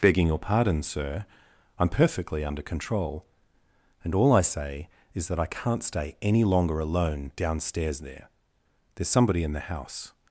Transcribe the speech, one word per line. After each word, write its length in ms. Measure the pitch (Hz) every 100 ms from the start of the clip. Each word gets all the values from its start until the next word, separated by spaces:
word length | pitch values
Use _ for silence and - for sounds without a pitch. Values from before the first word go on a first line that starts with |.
'Begging 240 | 101 90
your 140 | 82 78
pardon, 420 | - 107 117 78
sir, 460 | - 76 71 76 101 - _ _ _ -
I'm 120 | 87
perfectly 540 | - 160 - 87 78
under 200 | 73 73
control. 640 | - 80 - 107 80 78 _ _ _ _ _ _ _ _
And 120 | 87
all 180 | 92 135
I 80 | 113
say 480 | 90 - 71 71 78 _ _
is 140 | - 80
that 120 | 82
I 60 |
can't 380 | 80 - 123 117
stay 340 | - 87 73 -
any 200 | 104 110
longer 360 | 107 92 85 78
alone 540 | 78 87 85 73 69
downstairs 640 | - 82 80 - 87 80 71
there. 320 | 69 67 - _ _ _ _ _ _
There's 140 | - 90
somebody 340 | 127 117 87
in 100 | 80
the 160 | 73 -
house. 440 | 80 - - - _ _